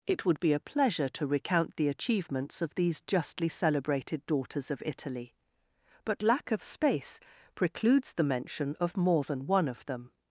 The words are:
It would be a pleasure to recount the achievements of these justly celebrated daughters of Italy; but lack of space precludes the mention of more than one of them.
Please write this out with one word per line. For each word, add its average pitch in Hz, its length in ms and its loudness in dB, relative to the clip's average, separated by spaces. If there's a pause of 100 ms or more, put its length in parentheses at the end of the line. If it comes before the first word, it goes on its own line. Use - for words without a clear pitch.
It - 180 -2
would 165 140 4
be 156 140 4
a 147 60 2
pleasure 196 500 0
to - 180 -4
recount 160 480 0
the 151 120 2
achievements 143 720 -2
of 160 140 -4
these 175 260 0
justly - 480 -2
celebrated 147 760 -2
daughters 139 460 -2
of 139 140 -4
Italy; 127 500 -8 (720)
but 214 180 -2
lack 233 280 2
of 214 120 0
space - 560 -2 (360)
precludes - 580 2
the 160 100 0
mention 139 560 -2
of 175 180 0
more 175 260 4
than 135 240 -4
one 185 200 2
of 123 180 -6
them. 123 260 -6 (200)